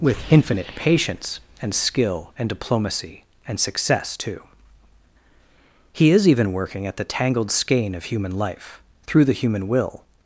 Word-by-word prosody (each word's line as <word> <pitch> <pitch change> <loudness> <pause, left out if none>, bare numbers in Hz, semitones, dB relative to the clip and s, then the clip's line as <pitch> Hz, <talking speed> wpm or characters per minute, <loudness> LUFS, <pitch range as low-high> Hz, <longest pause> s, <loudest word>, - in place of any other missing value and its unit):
With 145 +2 +1
infinite 150 -3 +5
patience 160 0 0 0.2
and - - -4
skill - - 0
and 115 - -4
diplomacy 110 -1 -3 0.2
and - - -6
success - - 0
too - - -7 1.5
He 155 - +6
is 195 +3 +6
even 120 - +4
working 95 +1 -6
at 95 - -9
the - - -3
tangled 120 -5 -1
skein 115 -7 +2
of 85 -2 -10
human 100 -5 -5
life, 105 +1 -7 0.2
through 155 -2 +5
the 130 - +3
human 105 -7 -2
will. 125 +2 -1
115 Hz, 145 wpm, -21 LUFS, 100-140 Hz, 1.5 s, He